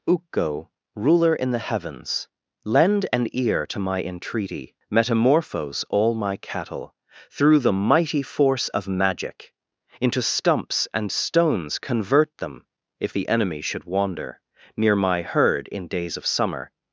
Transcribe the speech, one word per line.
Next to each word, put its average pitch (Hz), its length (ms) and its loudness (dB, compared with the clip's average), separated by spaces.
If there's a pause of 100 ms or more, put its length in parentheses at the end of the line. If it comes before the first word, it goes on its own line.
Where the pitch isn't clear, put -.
"Ukko, 87 600 0 (260)
ruler 160 400 4
in 127 160 -2
the 117 80 0
heavens, 85 680 -6 (380)
Lend 175 480 2
an 123 180 0
ear 101 360 0
to - 120 -6
my 95 240 -2
entreaty, 90 720 -6 (140)
Metamorphose 113 1000 2
all 107 240 2
my 101 240 -4
cattle, - 580 -8 (340)
Through 151 300 4
the 117 140 4
mighty 139 480 2
force 135 480 0
of 95 180 -4
magic, 95 680 -2 (460)
Into 131 220 0
stumps - 720 -2
and 104 180 -2
stones 120 680 0
convert 123 580 0
them, 71 280 -8 (340)
If - 140 -4
the - 180 -2
enemy 95 320 0
should - 240 -6
wander, 90 560 -4 (360)
Near 107 180 4
my 92 280 2
herd 90 460 0
in 92 180 -8
days 87 300 -4
of - 100 -12
summer. 80 440 -2 (220)